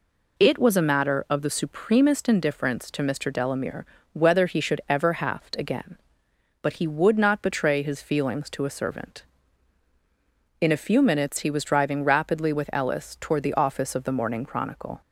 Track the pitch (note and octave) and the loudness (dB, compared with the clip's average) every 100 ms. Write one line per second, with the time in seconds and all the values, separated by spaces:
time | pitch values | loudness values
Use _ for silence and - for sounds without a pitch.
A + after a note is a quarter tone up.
0 | _ _ _ _ A3+ D4 B3 F#3+ D#3 C#3+ | _ _ _ _ 4 6 4 4 2 2
1 | C#3+ C#3 - C#3+ D3 - C#3+ - - A#3 | 2 -2 -2 -2 -2 -4 -6 -8 2 4
2 | C#4+ C#4+ - G#3 D#3 - C3+ A#2+ - - | 4 2 2 2 2 -2 -4 -4 -6 -4
3 | C#3+ C3+ C#3+ C3+ B2+ C3 B2+ - - - | -4 -2 -4 -2 -2 -2 -4 -8 -16 -20
4 | _ D3+ E3 F3 F3+ D#3+ - D3 - C#3+ | _ 2 4 4 2 0 -2 -4 0 0
5 | E3+ D#3+ C3+ - - - C#3+ C3+ - - | 2 0 -4 -4 -8 -10 -6 -8 -8 -18
6 | _ _ _ _ _ _ D3 - E3 D3+ | _ _ _ _ _ _ -4 -2 -4 2
7 | F#3+ A3 G#3 G#3 F#3+ - D#3 C#3+ D3 C#3 | 4 4 2 2 -4 0 2 2 -2 -6
8 | - D3 C3+ A2+ - - C#3 - A2 - | -2 0 0 -4 -8 -6 -6 -4 -6 -6
9 | - - _ _ _ _ _ _ _ _ | -14 -18 _ _ _ _ _ _ _ _
10 | _ _ _ _ _ _ D#3+ D3+ - A#3 | _ _ _ _ _ _ 0 0 2 4
11 | C4 D3 C#3+ - D#3 D3 - D3 C#3+ C#3+ | 4 2 -2 -4 -4 -4 0 0 2 0
12 | C#3+ C#3+ D#3+ D#3+ D#3+ D3 D3 C#3+ B2+ C3 | 2 2 2 -2 0 -2 -2 -2 -2 -4
13 | - - - D3+ C#3+ - C#3 - C3+ C3 | -8 -16 -4 -2 0 0 0 0 -4 -4
14 | C3 C3 A2+ A2+ C3+ A#2+ A#2 - - - | -4 -2 -2 -4 -6 -6 -6 -8 -12 -12
15 | _ | _